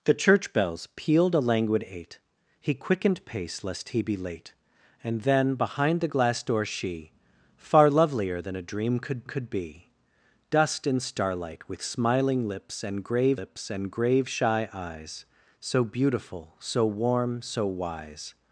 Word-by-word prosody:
The 150 Hz, -, +6 dB
church 195 Hz, 0 st, +5 dB
bells 85 Hz, -6 st, -1 dB
pealed 170 Hz, +2 st, +4 dB
a -, -, +6 dB
languid 110 Hz, -4 st, +2 dB
eight: 90 Hz, -3 st, -14 dB, 0.4 s
He 150 Hz, -, -1 dB
quickened 185 Hz, -, 0 dB
pace 95 Hz, -9 st, -7 dB
lest -, -, -7 dB
he 115 Hz, -, 0 dB
be 105 Hz, -1 st, -3 dB
late... 90 Hz, -3 st, -10 dB, 0.5 s
And 115 Hz, -1 st, -3 dB
then, 135 Hz, +1 st, +3 dB
behind 145 Hz, +6 st, +1 dB
the 170 Hz, -, 0 dB
glass 125 Hz, -5 st, +1 dB
door, 110 Hz, -4 st, 0 dB
she, 85 Hz, -6 st, -6 dB, 0.4 s
Far 150 Hz, -1 st, +7 dB
lovelier 130 Hz, -, +2 dB
than 95 Hz, +1 st, -7 dB
a 95 Hz, -, -6 dB
dream 110 Hz, +7 st, -2 dB
could 125 Hz, -3 st, -7 dB
could 125 Hz, -5 st, -7 dB
be, 85 Hz, -3 st, -7 dB, 0.6 s
Dust 155 Hz, 0 st, +3 dB
in 135 Hz, -3 st, +2 dB
Starlight 95 Hz, -10 st, -4 dB
With -, -, -9 dB
smiling 125 Hz, 0 st, +1 dB
lips 95 Hz, -1 st, -8 dB
and 100 Hz, -3 st, -5 dB
grave 125 Hz, +4 st, +2 dB
lips 95 Hz, -7 st, -10 dB
and 100 Hz, -3 st, -5 dB
grave 125 Hz, +3 st, +2 dB
shy 110 Hz, -4 st, 0 dB
eyes, 80 Hz, -5 st, -10 dB, 0.3 s
So 125 Hz, -, +1 dB
beautiful, 115 Hz, -, -2 dB
so 120 Hz, -, 0 dB
warm, 120 Hz, +3 st, 0 dB
so 120 Hz, -4 st, -2 dB
wise 80 Hz, -5 st, -7 dB
115 Hz, 155 wpm, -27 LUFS, 95-135 Hz, 0.6 s, Far